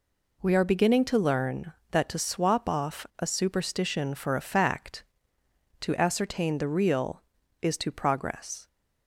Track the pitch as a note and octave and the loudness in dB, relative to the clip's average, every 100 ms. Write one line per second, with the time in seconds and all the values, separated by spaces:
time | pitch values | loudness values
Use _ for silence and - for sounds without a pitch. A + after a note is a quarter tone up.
0 | _ _ _ _ F#3+ F#3 F#3 F#3+ G#3+ B3 | _ _ _ _ 2 4 4 4 6 4
1 | B3+ A#3+ D#3 C3+ C3 C3+ D#3+ - _ D#3+ | 4 2 4 2 0 -4 -8 -16 _ -2
2 | D3 E3 - - F3+ G#3+ - D#3+ D3 - | 0 -4 -6 0 2 2 0 -4 -4 -8
3 | - - E3+ - F#3 F#3 - - F3+ - | -16 -8 -6 -2 -2 -2 -4 -4 -2 -2
4 | C#3 C#3 D3 C3+ - G3 F3 - - - | -4 -4 -4 -4 0 0 2 -2 -10 -20
5 | _ _ _ _ _ _ _ _ - - | _ _ _ _ _ _ _ _ -4 2
6 | F3 - G3 - E3 D3+ D3 D#3+ G3 C3 | 2 0 -6 -2 -2 0 0 2 2 2
7 | B2+ - _ _ _ _ E3 - - - | -2 -8 _ _ _ _ -2 -2 -6 -2
8 | C#3+ C3+ - - - - - _ _ _ | 0 0 -4 -8 -12 -14 -16 _ _ _